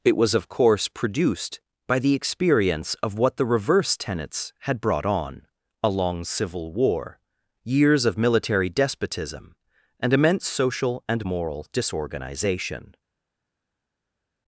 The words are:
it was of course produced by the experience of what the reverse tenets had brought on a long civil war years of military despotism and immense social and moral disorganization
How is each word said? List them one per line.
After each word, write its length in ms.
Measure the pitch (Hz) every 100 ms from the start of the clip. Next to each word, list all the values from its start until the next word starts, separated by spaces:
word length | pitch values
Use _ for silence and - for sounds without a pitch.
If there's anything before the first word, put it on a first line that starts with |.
it 140 | 123 107
was 160 | 113
of 160 | 104 -
course 380 | - 120 104 -
produced 720 | - 113 107 165 90 - - _ _
by 140 | - 127
the 160 | 131
experience 800 | 139 - - 180 131 95 78 82 -
of 160 | 110 104
what 180 | 127 -
the 80 |
reverse 500 | 120 117 104 190 156
tenets 560 | - - 87 73 - - _
had 200 | - 120
brought 240 | 110 78
on 380 | 95 98 71 67 _ _ _ _
a 60 | 110
long 340 | 98 90 87
civil 500 | 85 - 98 87 80
war 460 | 90 127 82 - - _ _ _ _
years 400 | 113 135 147 147
of 120 | 117 92
military 520 | 120 113 - 101 92
despotism 880 | 87 139 - 101 - 76 73 90 _ _ _ _ _
and 120 | 123
immense 360 | 135 156 185 -
social 560 | - 131 - 127 123 -
and 160 | 117
moral 420 | 98 90 82 73 73
disorganization 1200 | - - 80 73 71 65 71 104 92 - 62 - _ _ _ _ _ _ _ _ _ _ _ _ _ _ _ _